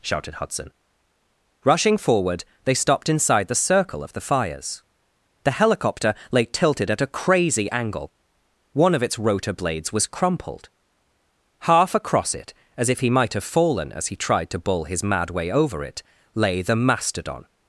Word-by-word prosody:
shouted - - -5
Hudson. - - -7 0.9
Rushing 215 -1 +5
forward, 90 - 0 0.2
they 130 - +3
stopped 140 +2 +2
inside 155 -1 +3
the 125 - -3
circle 185 +8 +2
of - - -13
the - - -8
fires. - - -3 0.6
The - - +3
helicopter 205 - +2 0.2
lay 125 -2 +4
tilted 150 -6 0
at 105 +6 0
a 140 - +1
crazy 165 - +2
angle. 115 -3 -5 0.6
One 170 +4 +5
of 125 - -1
its 120 - -2
rotor 105 -2 -1
blades 80 -3 -5
was 105 -1 +2
crumpled. 180 -2 -4 0.9
Half 170 +4 +5
across 220 - +1
it, - - -13 0.2
as 120 -1 +1
if 130 +1 0
he 125 - +2
might 125 -2 +2
have 100 -2 -4
fallen 165 -4 0
as - - -4
he - - -9
tried - - -1
to - - -5
bull 85 -3 -2
his 90 +1 -4
mad 95 -4 -1
way 90 -1 -4
over 140 - 0
it, - - -10 0.3
lay 95 -5 0
the 115 +5 +1
mastodon. 130 +2 -1
120 Hz, 165 wpm, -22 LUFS, 100-160 Hz, 0.9 s, Rushing